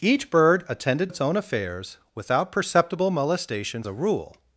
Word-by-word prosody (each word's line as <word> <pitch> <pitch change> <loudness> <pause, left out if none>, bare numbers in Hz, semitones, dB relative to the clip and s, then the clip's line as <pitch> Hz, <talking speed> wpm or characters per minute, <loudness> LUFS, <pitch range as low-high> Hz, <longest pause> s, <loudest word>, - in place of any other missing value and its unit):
Each 270 +6 +3
bird 170 -1 +5
attended 160 +7 -2
its 180 -5 -8
own 150 +9 +1
affairs 95 - -5 0.2
without - - -1
perceptible 180 +2 +2
molestation 140 - -3
a 100 - -8
rule. - - -3
165 Hz, 145 wpm, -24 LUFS, 115-185 Hz, 0.2 s, bird